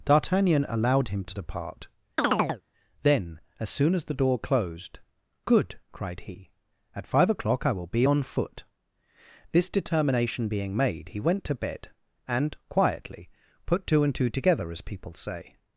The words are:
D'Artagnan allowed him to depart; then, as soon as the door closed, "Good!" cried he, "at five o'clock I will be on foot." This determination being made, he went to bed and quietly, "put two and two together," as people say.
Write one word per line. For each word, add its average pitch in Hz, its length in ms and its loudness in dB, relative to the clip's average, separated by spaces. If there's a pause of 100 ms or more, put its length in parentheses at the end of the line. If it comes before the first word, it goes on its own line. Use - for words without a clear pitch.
D'Artagnan 156 600 4
allowed 127 420 2
him 101 160 -2
to 95 100 -12
depart; 87 540 -8 (1160)
then, 95 380 2 (200)
as 110 80 -4
soon 151 240 2
as 175 120 -2
the - 120 -4
door 131 220 2
closed, 90 640 -4 (440)
"Good!" 208 360 2 (100)
cried 90 300 -8
he, 95 300 -14 (440)
"at 101 140 -8
five 160 200 4
o'clock 127 380 0
I 127 60 2
will 87 160 -6
be 120 180 2
on 143 160 4
foot." - 440 -4 (840)
This 175 200 2
determination 127 760 0
being 98 280 -2
made, 87 320 -2
he 101 100 -6
went 170 260 0
to 139 100 0
bed - 340 -6 (380)
and 131 280 0 (140)
quietly, - 640 -2 (340)
"put - 220 0
two 151 160 4
and 143 100 2
two 123 160 0
together," 113 420 0
as 82 120 -8
people 92 320 -10
say. - 420 -10 (200)